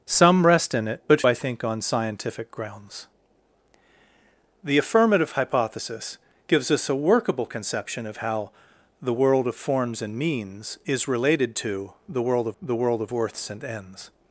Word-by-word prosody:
Some 175 0 +7
rest 170 -3 +6
in 115 -3 0
it, 110 - -5
but 150 0 +6
I 125 - +7
think 125 -1 -6
on 110 -1 -3
scientific 115 0 -4
grounds. 105 -2 -11 1.6
The 145 0 +1
affirmative 205 -1 +4
hypothesis 125 -4 -2 0.3
gives - - +2
us - - +1
a 140 - +1
workable 190 - +2
conception 115 +1 -6
of 105 - -11
how 110 -3 -4 0.5
"the 125 - -2
world 135 +1 +3
of 120 - -2
forms 125 -5 -2
and 110 0 -7
means" 110 -9 -5
is 135 -4 0
related 130 -1 +1
to 100 -1 -4 0.2
"the 125 - -2
world 120 -1 0
of 110 - -6
the 120 -2 -3
world 120 -1 0
of 110 - -6
worths 115 -4 -4
and 105 +1 -11
ends." 95 -4 -11
120 Hz, 160 wpm, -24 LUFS, 110-135 Hz, 1.6 s, Some